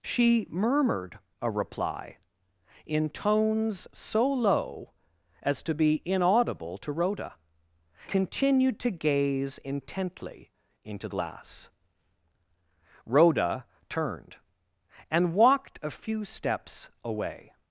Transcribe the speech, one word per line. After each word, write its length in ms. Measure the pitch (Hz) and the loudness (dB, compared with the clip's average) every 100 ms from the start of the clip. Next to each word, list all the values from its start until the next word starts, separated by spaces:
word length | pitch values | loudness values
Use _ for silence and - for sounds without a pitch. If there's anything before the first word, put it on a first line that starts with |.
She 460 | - - 233 233 196 | -2 2 4 4 0
murmured 680 | 180 226 277 262 101 92 - _ _ | -2 2 2 2 0 -4 -14 _ _
a 100 | 120 | -2
reply, 640 | 104 98 - 87 78 - - _ _ _ _ _ - | 0 -2 -2 -2 -2 -10 -16 _ _ _ _ _ -20
in 240 | - 156 156 | -4 -2 -2
tones 800 | - 208 214 220 220 220 190 - | -2 2 2 2 0 -2 -4 -12
so 360 | - - 220 262 | -12 -2 0 0
low 640 | 269 226 139 67 71 117 _ _ _ _ _ | 2 2 2 0 -8 -14 _ _ _ _ _
as 200 | 143 139 | -2 -2
to 100 | - | -2
be 280 | 151 156 151 | 2 2 2
inaudible 720 | - 190 180 220 190 92 82 95 | 0 2 4 4 2 -4 -6 -6
to 120 | - | -6
Rhoda, 440 | 147 180 196 73 - _ _ _ _ _ _ - | -2 -2 -2 -8 -12 _ _ _ _ _ _ -2
continued 720 | 196 190 - 277 269 262 220 | 0 0 0 2 4 2 0
to 100 | 247 | -4
gaze 680 | 180 151 143 143 135 135 - | -2 0 2 0 0 -2 -6
intently 920 | 135 143 - - 185 - 87 - - _ _ _ | -6 -6 -6 -6 -6 -6 -12 -12 -20 _ _ _
into 240 | 110 104 104 | -10 -8 -4
glass. 640 | 95 85 - - - - _ _ _ _ _ _ _ _ _ _ _ _ - - | -4 -4 -8 -16 -16 -16 _ _ _ _ _ _ _ _ _ _ _ _ -20 2
Rhoda 600 | 131 170 127 87 110 - _ _ | 6 6 6 0 -2 -8 _ _
turned, 480 | - 147 82 - - _ _ _ _ _ - - | -4 -4 -6 -12 -20 _ _ _ _ _ -20 -2
and 240 | 165 175 | 0 2
walked 460 | 175 233 269 - - | 6 6 4 -2 -10
a 80 | 151 | -10
few 340 | - - 220 | -8 -6 -6
steps 640 | 208 - 135 107 - - - _ | -6 -4 -2 -2 -4 -14 -14 _
away. 500 | 120 107 90 80 82 _ _ | -6 -2 -4 -6 -18 _ _